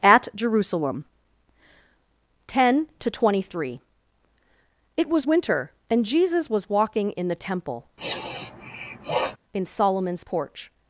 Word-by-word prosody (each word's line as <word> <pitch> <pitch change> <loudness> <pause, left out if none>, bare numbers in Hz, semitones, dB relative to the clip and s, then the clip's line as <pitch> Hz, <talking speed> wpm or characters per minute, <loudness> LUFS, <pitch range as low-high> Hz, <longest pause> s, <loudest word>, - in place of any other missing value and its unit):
at 205 +5 +9
Jerusalem. 195 - 0 1.4
Ten 265 +4 +4
to 235 - -2
twenty 200 -5 +1
three 140 -7 -7 1.2
It 330 -2 +1
was 320 -4 +2
winter, 320 +4 +1 0.2
and 230 +1 +3
Jesus 335 - +2
was 210 -3 -1
walking 210 0 +1
in 180 -3 -6
the 170 -1 -4
temple, 175 -11 -7 1.7
in 190 -2 -2
Solomon's 190 -2 +2
porch. - - -6
205 Hz, 105 wpm, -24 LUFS, 180-245 Hz, 1.7 s, at